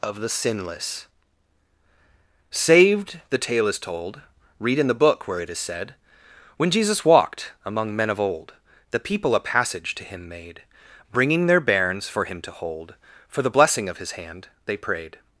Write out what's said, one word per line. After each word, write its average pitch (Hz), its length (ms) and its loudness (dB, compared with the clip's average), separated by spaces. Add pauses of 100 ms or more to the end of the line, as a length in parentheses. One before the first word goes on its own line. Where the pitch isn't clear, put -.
"Of 104 160 -6
the 110 100 -6
sinless 95 760 -6 (1400)
saved 190 800 4
the 135 80 0
tale 117 300 0
is 98 100 -2
told, 87 440 -8 (380)
Read 123 200 0
in 139 80 2
the 120 80 2
Book 139 320 2
where 90 120 -4
it 87 100 -6
is 87 100 -8
said: 90 340 -8 (640)
When 170 140 0
Jesus 208 340 0
walked, 156 460 4 (140)
among 107 300 -4
men 110 140 0
of 101 100 -2
old, 92 340 -4 (360)
The 117 100 -4
people 190 360 -2
a 101 40 4
passage 110 560 -2
to - 80 -14
Him 90 240 -16
made; 85 360 -16 (480)
Bringing 151 340 2
their 175 140 6
bairns 98 480 0
for 101 180 -2
Him 90 160 -12
to 95 100 -14
hold, 82 440 -10 (340)
For 143 140 -4
the 127 80 0
blessing 131 360 4
of 90 120 -10
His 92 140 -10
hand 85 340 -14 (180)
they 104 100 -4
prayed. 82 440 -8 (220)